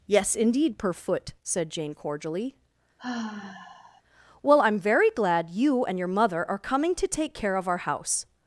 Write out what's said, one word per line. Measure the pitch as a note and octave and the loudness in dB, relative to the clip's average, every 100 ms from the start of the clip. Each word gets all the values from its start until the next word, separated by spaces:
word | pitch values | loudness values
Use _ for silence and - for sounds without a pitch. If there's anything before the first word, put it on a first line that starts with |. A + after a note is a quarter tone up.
| - | 4
"Yes, | G3+ G3+ | 2 4
indeed | - A3+ B3 D#4 G#3+ | 2 2 2 0 0
per | G3 | -4
foot | E3 - E3 - - | -4 -4 -4 -4 -14
said | - F#3 D#3+ | -6 -4 -4
Jane | E3+ D3+ | -6 -8
cordially. | D3+ D3+ D3 D#3+ E3+ B3 _ _ _ _ _ B3 A#3 A3 G#3 G3 F#3+ - - - _ _ _ - - | -8 -8 -6 -6 -6 -6 _ _ _ _ _ -8 -6 -8 -10 -14 -18 -20 -20 -20 _ _ _ -20 -4
"Well, | C4+ D4 | 6 6
I'm | A3 G#3+ | 6 2
very | G3+ B3+ A4 | 2 4 4
glad | A4 G3 E3+ E3 | 2 2 0 0
you | F3+ D4 B3+ | 0 2 2
and | - F#3 | 0 -2
your | F3+ | -2
mother | F#3+ A3+ E3+ - | 2 2 0 -4
are | G3 | -6
coming | - C4+ E4 | -2 0 0
to | F4+ F#4+ | 0 -2
take | - D#4 | -2 -4
care | - G#3 F#3+ | -4 -2 -2
of | F#3 | -2
our | F3 | -2
house. | - C#3+ - - - _ | -2 -4 -4 -6 -6 _